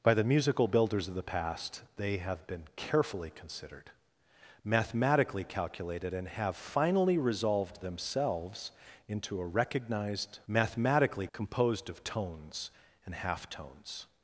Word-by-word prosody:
By 115 - +9
the 110 - +5
musical 135 -1 +5
builders 105 -4 +3
of 95 - -7
the 95 0 -4
past 80 -2 -4
they 100 -1 -1
have 95 0 -6
been 90 -3 -8
carefully 100 - +1
considered, - - -12 0.7
mathematically 115 +1 +3
calculated, 85 +1 -5
and 90 0 -4
have 95 0 -2
finally 180 - +3
resolved 105 - +1
themselves 95 +1 -2 0.4
into 105 -2 -4
a 90 - -4
recognized 105 -2 -1
mathematically, 115 0 +3
composed 115 -2 0
of 85 - -12
tones 80 -8 -5 0.3
and - - -10
half - - -4
tones. - - -10
105 Hz, 120 wpm, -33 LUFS, 95-120 Hz, 0.7 s, By